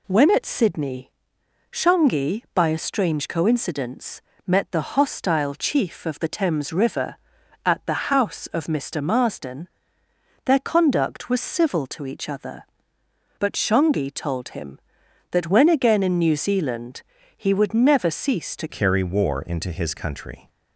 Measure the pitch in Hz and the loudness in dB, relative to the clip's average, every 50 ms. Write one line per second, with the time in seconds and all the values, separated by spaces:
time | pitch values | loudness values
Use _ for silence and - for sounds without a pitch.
0 | _ - 185 208 277 339 415 - - - - - 240 208 165 160 147 139 131 127 | _ 0 4 4 6 6 4 2 0 -4 0 2 2 2 2 -2 -4 -4 -6 -8
1 | 135 _ _ _ _ _ _ _ _ _ _ _ _ _ - - - 339 370 359 | -12 _ _ _ _ _ _ _ _ _ _ _ _ _ -10 0 2 2 4 4
2 | 320 254 175 143 139 143 190 226 _ _ _ - 170 160 156 156 - - - - | 4 2 2 0 0 -2 -4 -4 _ _ _ 0 2 2 0 -2 -4 -6 -2 0
3 | 190 170 156 147 - - - 165 170 214 247 233 - - 143 143 131 120 131 - | 0 0 0 -2 -4 -4 -2 0 2 2 2 2 -2 -4 -4 -4 -6 -6 -8 -12
4 | - - - - _ _ _ _ _ - 180 196 - _ - 165 147 - - 269 | -14 -16 -16 -16 _ _ _ _ _ 0 0 0 0 _ -4 -4 -4 0 0 0
5 | 285 - - - - 190 165 156 147 143 143 _ - - - - 202 170 - - | 0 0 -2 -6 -2 0 0 0 0 -2 -4 _ -6 -2 0 0 -2 -2 -6 -8
6 | - 160 147 - - 151 - - 202 180 160 151 143 - 160 165 220 233 - 147 | -6 -6 -4 -2 -4 -4 -2 -2 -2 0 0 -2 -4 -4 0 0 0 0 0 -4
7 | 127 - - _ _ _ _ _ _ _ _ _ _ 180 170 - _ - 151 - | -6 -6 -8 _ _ _ _ _ _ _ _ _ _ 0 0 0 _ -4 -4 -4
8 | - - 240 269 240 170 - - - - - 170 147 - 156 147 - - - 151 | -2 0 2 2 2 0 -4 -14 -12 -6 -6 -6 -2 -2 -4 -4 -4 -6 -6 -4
9 | 143 156 208 254 247 226 - - - 127 127 135 175 _ _ _ _ _ _ _ | -2 0 0 2 2 0 -2 -6 -12 -12 -10 -10 -12 _ _ _ _ _ _ _
10 | _ _ _ _ _ _ _ _ _ - 262 269 _ - - 339 339 302 220 151 | _ _ _ _ _ _ _ _ _ 2 2 2 _ 2 2 4 4 4 2 2
11 | 135 - - - - - 240 247 - - - - 339 - - 165 135 - - - | 0 -2 -4 -12 -4 -4 -4 -4 -4 -6 0 0 0 2 0 -4 -4 -4 -8 -8
12 | 143 135 135 - - - 143 135 - 131 131 123 - _ _ _ _ _ _ _ | -8 -8 -8 -8 -8 -8 -8 -8 -8 -12 -12 -12 -18 _ _ _ _ _ _ _
13 | _ _ _ _ _ _ _ _ 202 202 - - - - 208 254 320 320 262 175 | _ _ _ _ _ _ _ _ -4 -4 -2 -4 -2 2 2 4 4 4 2 0
14 | 139 139 _ - - 151 135 127 123 - - 147 147 139 139 _ _ _ _ _ | -2 -4 _ -6 -4 -4 -4 -4 -6 -10 -12 -12 -12 -12 -14 _ _ _ _ _
15 | _ _ _ _ _ _ - 180 170 160 185 220 285 339 339 262 - 233 214 202 | _ _ _ _ _ _ 0 0 0 4 4 6 6 6 4 4 4 2 4 4
16 | 190 185 180 175 170 165 151 147 - 202 202 190 165 135 120 117 120 120 127 - | 2 2 2 2 4 2 2 2 0 0 0 0 0 -2 -4 -6 -8 -12 -14 -18
17 | - _ _ _ _ _ _ _ - 196 196 185 208 180 214 226 247 277 294 269 | -20 _ _ _ _ _ _ _ 0 0 2 2 2 2 2 4 4 4 4 4
18 | - 170 - - - - 247 170 - - - - - 151 - - 107 95 92 95 | 2 -2 -4 -2 -2 -2 -2 -2 -4 -8 -10 -10 -10 -10 -4 0 2 2 2 2
19 | 92 87 87 104 98 78 67 69 - - 85 82 - 90 80 95 87 80 - - | 0 0 0 0 0 0 0 -4 -4 -4 -6 -4 -4 -6 -4 -4 -4 -4 -4 -6
20 | - 82 73 - - - - - - _ _ _ _ _ _ | -6 -6 -6 -6 -10 -14 -14 -14 -18 _ _ _ _ _ _